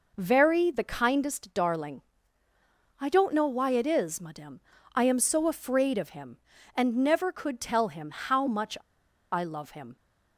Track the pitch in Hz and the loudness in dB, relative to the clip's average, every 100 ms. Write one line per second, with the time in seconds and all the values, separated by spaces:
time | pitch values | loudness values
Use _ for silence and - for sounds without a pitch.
0 | _ - 180 262 311 330 349 269 - - | _ -10 2 4 6 4 2 0 -6 0
1 | 240 277 285 - - - 175 165 147 135 | 0 2 -2 -6 -6 -2 0 -2 -6 -12
2 | _ _ _ _ _ _ _ _ _ _ | _ _ _ _ _ _ _ _ _ _
3 | 277 370 392 302 302 240 262 247 226 226 | 2 4 4 2 0 0 0 0 2 0
4 | 170 170 165 156 147 131 _ _ - - | 0 -8 -12 -14 -16 -18 _ _ -6 2
5 | 247 254 - 320 320 - - 262 269 226 | 2 4 2 2 0 -2 -2 0 2 0
6 | 151 147 131 - _ - - - 254 226 | -4 -12 -16 -18 _ -20 -8 0 0 2
7 | 269 330 370 - 302 240 - 226 220 156 | 2 2 0 -4 -6 -6 -2 0 0 -4
8 | 151 - - 262 269 208 214 - _ _ | -12 -12 -2 0 0 -2 -4 -10 _ _
9 | _ _ _ 175 175 151 147 151 123 123 | _ _ _ -4 -4 -8 -12 -16 -18 -20
10 | _ _ _ | _ _ _